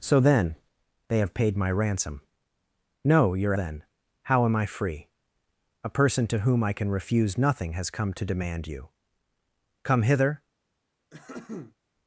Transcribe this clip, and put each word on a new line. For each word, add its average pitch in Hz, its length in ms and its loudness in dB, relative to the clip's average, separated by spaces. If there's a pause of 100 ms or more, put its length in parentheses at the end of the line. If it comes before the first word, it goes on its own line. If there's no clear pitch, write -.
So, 139 160 4
then, 123 360 4 (540)
they 113 100 0
have 101 160 -2
paid 107 200 0
my 95 140 0
ransom?" 95 540 -4 (800)
"No, 135 320 4
your 101 180 0
then, 80 320 -4 (380)
how 127 220 2
am 113 120 2
I 107 100 0
free?" 80 400 -6 (800)
"A 117 100 -8
person 135 320 2
to 110 140 -2
whom 123 200 2
I 104 120 -2
can 101 180 -2
refuse 104 480 0
nothing 123 340 -2
has 87 220 -6
come 101 200 -4
to 104 100 -6
demand 87 420 -4
you." 71 220 -12 (920)
"Come 127 180 2
hither?" 135 420 0 (1600)